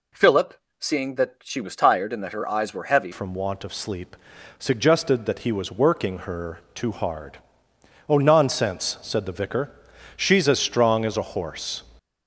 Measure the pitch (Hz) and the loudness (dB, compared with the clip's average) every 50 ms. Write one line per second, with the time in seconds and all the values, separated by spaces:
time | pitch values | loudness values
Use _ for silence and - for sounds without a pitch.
0 | _ _ _ - - 185 135 143 180 - - _ _ _ _ _ - - 156 139 | _ _ _ 6 6 6 6 6 2 0 -12 _ _ _ _ _ -6 -4 -2 -2
1 | 135 135 131 131 127 123 _ _ _ - - 135 104 90 - - 156 135 113 92 | -2 -4 0 0 -2 -2 _ _ _ -10 -8 -8 -8 -8 -2 4 4 4 4 4
2 | 95 110 120 107 98 90 98 107 110 - 104 107 110 98 - 92 82 - 143 135 | -2 -6 -6 -8 -8 -8 -8 -8 -6 -4 -2 -2 -2 -4 -6 -10 -2 2 2 2
3 | 98 87 87 - 107 92 92 92 95 98 98 - - 98 - - - 113 101 87 | 2 0 -10 -8 -8 -8 -6 -4 -4 -4 -4 -6 -10 -12 -10 -8 -6 -6 -6 -6
4 | 90 _ - _ _ - - - - - - _ - - 131 110 110 156 165 160 | -8 _ -16 _ _ -20 -20 -20 -20 -20 -18 _ -2 -2 -2 2 4 4 4 4
5 | - - 135 120 104 107 101 - - 123 110 98 92 - 95 101 131 160 170 - | 2 0 0 0 0 -4 -6 -4 -4 -4 -2 -2 -4 -6 -2 2 2 2 2 2
6 | - 98 90 90 - - 87 85 87 85 82 - _ _ _ - - 117 101 - | -4 -6 -6 -6 -8 -8 -8 -6 -8 -8 -10 -12 _ _ _ -6 -6 -6 -4 -4
7 | 104 87 80 78 73 67 - - _ _ _ _ _ _ _ _ _ _ _ _ | -4 -4 -4 -8 -12 -16 -18 -20 _ _ _ _ _ _ _ _ _ _ _ _
8 | _ - 151 143 139 151 156 160 143 127 - - 123 104 90 - - - - - | _ 2 2 4 6 6 6 6 6 2 2 0 -2 -2 -2 -4 -6 -6 -6 -8
9 | - - - 110 98 95 87 - 101 - - 120 143 - - - _ - - - | -8 -4 -4 -2 -2 -4 -6 -6 -6 -4 -2 -4 -4 -4 -10 -20 _ -20 -20 -20
10 | - - - - - - 190 196 151 139 135 - - - - 123 117 113 113 110 | -20 -20 -8 -6 2 4 4 4 6 4 2 2 0 -2 2 4 4 4 4 2
11 | 113 110 104 107 90 - - 101 85 78 - - - - - - - - - _ | 0 -2 -2 -4 -6 -4 -6 -6 -6 -6 -10 -10 -8 -8 -8 -10 -12 -18 -20 _
12 | _ _ _ _ _ | _ _ _ _ _